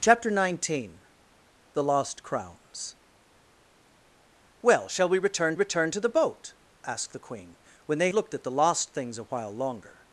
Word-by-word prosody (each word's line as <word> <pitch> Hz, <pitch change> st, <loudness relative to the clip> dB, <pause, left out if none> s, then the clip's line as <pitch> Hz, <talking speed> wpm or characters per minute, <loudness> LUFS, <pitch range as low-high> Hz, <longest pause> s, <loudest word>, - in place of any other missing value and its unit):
CHAPTER 235 Hz, 0 st, +6 dB
nineteen 160 Hz, -, -1 dB, 0.7 s
The 145 Hz, -, 0 dB
Lost 140 Hz, -1 st, 0 dB
Crowns -, -, -8 dB, 1.6 s
"Well, -, -, +5 dB
shall 185 Hz, -, +2 dB
we 185 Hz, +1 st, +3 dB
return 175 Hz, -5 st, +1 dB
return 170 Hz, -4 st, +1 dB
to 210 Hz, -, -2 dB
the 235 Hz, -, +1 dB
boat?" 320 Hz, +5 st, 0 dB, 0.3 s
asked -, -, -5 dB
the -, -, -14 dB
Queen, 90 Hz, -9 st, -14 dB, 0.3 s
when 150 Hz, -, 0 dB
they 180 Hz, +3 st, +3 dB
looked 215 Hz, -8 st, 0 dB
at 145 Hz, -, -7 dB
the 130 Hz, +2 st, -5 dB
lost 165 Hz, +2 st, +3 dB
things 120 Hz, -5 st, -6 dB
a 115 Hz, -, -9 dB
while 110 Hz, -4 st, -7 dB
longer. 125 Hz, -4 st, -7 dB
160 Hz, 155 wpm, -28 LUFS, 130-190 Hz, 1.6 s, CHAPTER